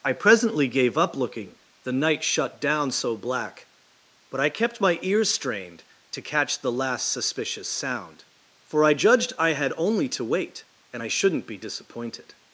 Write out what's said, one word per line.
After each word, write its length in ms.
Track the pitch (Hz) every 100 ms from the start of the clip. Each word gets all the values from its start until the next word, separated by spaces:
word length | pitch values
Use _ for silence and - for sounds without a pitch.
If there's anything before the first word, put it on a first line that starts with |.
I 100 | 139
presently 540 | - 202 220 226 156 135
gave 300 | 127 123 147
up 180 | 170
looking, 400 | 135 123 117 92 - _ _
the 80 | 131
night 320 | 127 156 147
shut 360 | - - 131 -
down 300 | 143 151 143
so 260 | - 123
black, 520 | 110 113 127 104 - - _ _ _ _ _ _
but 80 | 131
I 100 | 143
kept 320 | - 226 233
my 160 | 196 170
ears 260 | 185 208 214
strained 540 | - 135 107 90 85 - _ _
to 120 | -
catch 380 | - 151 143 -
the 100 | 131
last 400 | 123 131 123 -
suspicious 580 | 131 - - 113 - 92
sound, 560 | - 139 123 87 78 - _ _ _
for 180 | _ 151
I 120 | 151
judged 380 | 147 208 240 202 -
I 140 | 165
had 220 | 143 139 -
only 320 | 175 220 131
to 160 | -
wait, 380 | 113 85 80 - - _ _
and 120 | 117
I 60 | 113
shouldn't 380 | - 196 151 -
be 120 | 101
disappointed. 760 | 104 - - 117 117 - - - _